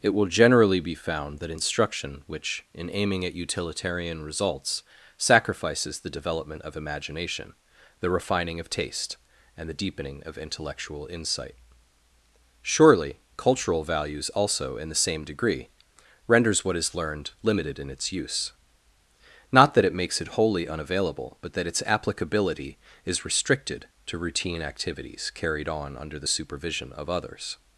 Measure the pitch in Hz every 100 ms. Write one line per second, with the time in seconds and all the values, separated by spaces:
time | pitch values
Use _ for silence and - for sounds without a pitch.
0 | 107 98 98 87 117 123 104 92 82 80
1 | - 78 73 73 82 80 - - 107 -
2 | 71 69 - 78 - - _ - 85 -
3 | 101 95 90 85 85 - 85 - 90 87
4 | 85 80 76 78 98 69 - - _ -
5 | - - - 117 - 92 82 73 - 71
6 | - 80 82 82 76 78 76 78 76 73
7 | - 76 85 - - - _ _ - _
8 | 90 90 - 90 85 82 - - 78 -
9 | - - _ _ _ - 80 73 95 -
10 | 69 71 69 76 76 - 76 - - 73
11 | 73 85 78 - 64 - - - _ _
12 | _ _ _ _ _ _ - - 156 104
13 | 71 - _ - - 85 - 82 76 78
14 | 76 73 - 101 101 - 67 62 78 76
15 | - 80 73 76 117 69 62 _ _ _
16 | - _ - 117 117 98 95 85 80 87
17 | 80 76 73 - 107 101 76 71 71 67
18 | - 92 71 - - _ _ _ _ _
19 | _ _ - - _ 131 143 123 95 87
20 | 87 - 85 - 110 95 76 80 76 92
21 | 90 71 62 - 90 95 85 - - 107
22 | - - 80 104 95 76 69 - - -
23 | - 90 - - - 139 - - - _
24 | - 85 87 - 90 82 76 - - 76
25 | - - - - 82 76 73 78 71 65
26 | 76 76 73 - 78 71 82 76 67 -
27 | 76 87 - - - - _